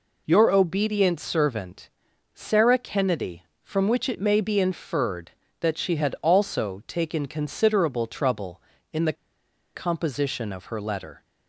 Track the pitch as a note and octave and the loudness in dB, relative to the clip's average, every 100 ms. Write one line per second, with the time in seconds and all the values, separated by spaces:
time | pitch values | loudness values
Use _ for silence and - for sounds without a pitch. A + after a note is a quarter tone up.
0 | _ _ - F3+ A3 G3 F3+ F#3+ G#3 G#3 | _ _ 2 4 6 4 4 0 0 2
1 | F#3+ E3 - E3 D3 A2+ F#2 - - _ | 2 0 -2 0 0 0 -8 -14 -20 _
2 | _ _ _ - - G#3+ A#3 B3+ - G3+ | _ _ _ -20 0 2 4 2 0 -2
3 | F#3+ D#3 G2+ E2+ _ _ _ G3 G3 A#3+ | 0 0 -4 -8 _ _ _ 0 2 0
4 | - - G#3 G#3 G#3 G#3 F#3 F#3 - D#3+ | -2 -2 2 2 2 0 0 -2 -4 -2
5 | A#2 F2 E2+ _ _ _ E3 D#3 - D#3 | -2 -4 -10 _ _ _ -2 -2 -2 0
6 | D3 - D#3 F#3 G#3 - G#2+ F#2+ - F3 | 0 0 4 4 2 -2 -4 -6 -8 -4
7 | D#3+ D#3+ C#3+ D#3 D3 - A3 G#3 D#3+ A#2+ | -2 -4 -4 -4 -6 2 2 4 0 0
8 | A2+ - C3+ A2+ F#2+ E2+ _ _ _ D#3 | -4 0 0 0 -6 -10 _ _ _ -2
9 | E3 D3+ _ _ _ _ _ - F3 E3 | 0 -2 _ _ _ _ _ -8 -4 -2
10 | D#3+ B2+ C#3 - G#2+ F#2 - A2 G#2 G2+ | -2 0 -2 -2 -6 -6 -8 -6 -4 -4
11 | E2 C#2+ _ _ | -6 -18 _ _